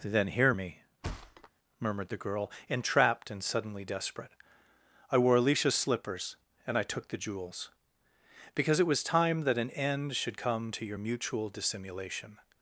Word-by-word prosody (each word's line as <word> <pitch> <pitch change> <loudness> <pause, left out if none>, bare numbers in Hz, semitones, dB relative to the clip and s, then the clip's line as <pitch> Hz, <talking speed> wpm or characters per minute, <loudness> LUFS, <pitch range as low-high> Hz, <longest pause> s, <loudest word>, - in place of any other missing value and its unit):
"Then 105 -1 +2
hear 130 +5 +6
me," 95 - -2 1.0
murmured 100 -4 -3
the - - -5
girl, 100 +1 -4 0.2
entrapped 120 -1 +3
and 100 -2 -9
suddenly 105 -2 -3
desperate. 95 0 -6 0.8
"I 130 - +6
wore 125 0 +7
Alicia's 130 +3 +5
slippers - - -1 0.3
and - - +1
I - - +1
took - - -6
the - - -5
jewels, 95 -4 -7 0.9
because 155 +1 +3
it 180 - +5
was 145 -4 +3
time 165 -1 +3
that 130 -4 +2
an 120 +1 -1
end 140 -1 -2
should - - -2
come 115 -2 -2
to 110 - -5
your 105 -1 -7
mutual 110 0 -3
dissimulation. 95 +1 -5
110 Hz, 150 wpm, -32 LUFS, 100-130 Hz, 1.0 s, wore